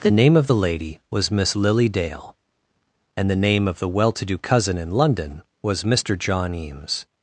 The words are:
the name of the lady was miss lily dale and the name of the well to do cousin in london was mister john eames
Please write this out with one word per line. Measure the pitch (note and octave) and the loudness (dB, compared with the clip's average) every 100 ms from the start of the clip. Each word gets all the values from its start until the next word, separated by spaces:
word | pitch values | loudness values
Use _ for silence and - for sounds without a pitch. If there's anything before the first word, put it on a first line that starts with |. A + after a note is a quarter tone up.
the | G#3 | 4
name | G#2+ C3+ | 6 6
of | E3 C3+ | 6 4
the | |
lady | A2+ F#2 E2 D#2+ D#2 _ | 0 0 -2 -6 -12 _
was | A2 F#2 | -4 -2
miss | G#2 F#2+ G#2 | 0 0 0
lily | G2+ A2 A#2+ | 2 2 2
dale | G2+ E2 D2 - _ _ _ _ _ _ _ _ - | 0 -4 -8 -16 _ _ _ _ _ _ _ _ -2
and | G2 | 0
the | |
name | F#2+ G2+ G#2 G2 | 2 2 2 0
of | F2 | -2
the | F#2 | -4
well | F#2+ A2 | 0 0
to | - | 0
do | F#2+ F#2 | -6 -6
cousin | - B2+ G2 F2+ | 0 0 2 -4
in | E2 | -4
london | G2+ D#3 G2 D2+ D2+ _ _ | 0 0 0 -4 -12 _ _
was | G#2+ F#2+ | -4 -2
mister | G#2+ B2 - | 0 -2 -2
john | F#2 - F#2 F2+ | -4 -2 -2 -2
eames | E2+ D2+ C#2+ D#2 - - _ | -6 -10 -12 -10 -10 -10 _